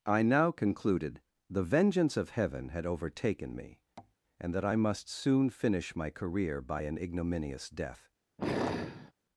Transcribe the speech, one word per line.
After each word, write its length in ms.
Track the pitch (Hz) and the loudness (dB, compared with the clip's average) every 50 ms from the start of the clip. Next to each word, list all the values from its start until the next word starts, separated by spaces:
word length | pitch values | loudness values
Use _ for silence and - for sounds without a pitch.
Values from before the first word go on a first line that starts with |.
| _ | _
I 180 | 107 104 107 113 | 2 4 4 6
now 260 | 117 131 143 160 170 | 6 6 6 4 2
concluded 680 | 156 - 113 104 98 - - 107 95 82 78 71 60 - _ _ _ _ _ | 2 2 2 0 0 2 2 2 2 2 0 -4 -8 -10 _ _ _ _ _
the 140 | _ 92 95 | _ -2 -2
vengeance 560 | 92 82 113 156 196 208 175 180 170 143 - | 0 4 4 6 6 6 6 4 2 2 2
of 140 | 110 90 - | 0 -2 -2
Heaven 400 | - 120 104 82 - 65 65 64 | 0 0 0 0 0 -6 -8 -6
had 180 | 71 85 80 | -6 -4 -2
overtaken 640 | 87 90 80 85 78 - - - 113 92 - - 64 58 | -2 -2 -2 -4 -8 -6 -2 -2 -2 -2 -2 -6 -10 -8
me, 280 | 60 - 50 53 _ _ _ _ - - _ _ _ _ _ _ _ | -10 -12 -14 -18 _ _ _ _ -20 -20 _ _ _ _ _ _ _
and 160 | - 87 85 | -6 -2 -2
that 100 | 95 92 | 0 0
I 120 | 104 110 | 2 2
must 320 | 110 110 107 101 - - - | 2 2 2 0 -2 -6 -12
soon 400 | - - - 139 135 135 135 127 | -12 -2 2 4 4 4 4 2
finish 480 | - - - 120 101 87 80 - - | 0 0 0 2 2 0 -2 -4 -6
my 140 | 87 78 76 | -4 -6 -6
career 500 | - - 101 87 85 101 95 82 71 69 | -6 -6 -6 -2 0 0 0 0 -2 -4
by 220 | 67 65 78 76 | -4 -4 -4 -4
an 180 | 76 73 80 - | -2 -4 -4 -4
ignominious 720 | 92 90 85 87 85 85 87 85 76 71 67 64 - - | -6 -4 -4 -2 -2 0 -2 -2 -2 -4 -8 -10 -12 -12
death. 380 | - 78 82 65 64 - - _ _ _ _ _ _ - - - - - - - - - - - - - - - _ _ _ _ _ | -8 -6 -6 -6 -8 -14 -20 _ _ _ _ _ _ -8 -6 -4 -2 -2 -2 -2 -2 -4 -6 -8 -10 -16 -20 -20 _ _ _ _ _